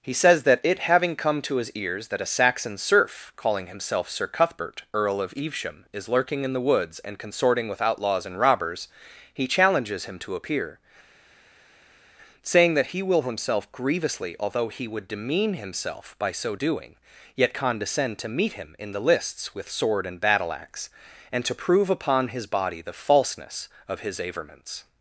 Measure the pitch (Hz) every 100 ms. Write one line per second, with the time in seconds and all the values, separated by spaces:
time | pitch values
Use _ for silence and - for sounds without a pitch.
0 | - 123 180 170 135 123 160 185 - 175
1 | 175 156 156 151 - 131 120 107 95 92
2 | 113 101 95 - 123 123 117 101 - 202
3 | - - - - 117 101 90 98 - 101
4 | - - 95 - - - 85 - - 107
5 | 104 101 95 135 151 - 90 76 _ 104
6 | 104 123 127 139 135 131 127 120 82 80
7 | - 101 107 - 127 120 113 98 113 -
8 | 101 95 92 92 131 120 82 87 - -
9 | - - - - 127 - 190 170 107 95
10 | - 92 - 90 - 147 82 - _ _
11 | _ _ _ _ _ _ _ _ _ _
12 | _ _ - _ - 175 175 151 127 180
13 | 190 175 127 113 - 107 - - 131 170
14 | 160 - 90 82 104 123 117 - 117 110
15 | 95 104 113 165 220 170 98 87 90 -
16 | - - 98 - 120 101 147 117 62 _
17 | _ - - - 123 - 131 113 101 -
18 | 131 107 113 123 202 - 76 - 104 101
19 | 127 151 - - - 98 - - 117 104
20 | 90 90 107 101 87 73 - - - -
21 | - - - 123 120 - - 185 190 185
22 | - 131 127 127 101 98 92 82 85 -
23 | - 143 - - 71 - - - - 95
24 | 107 90 90 85 76 69 - - _ _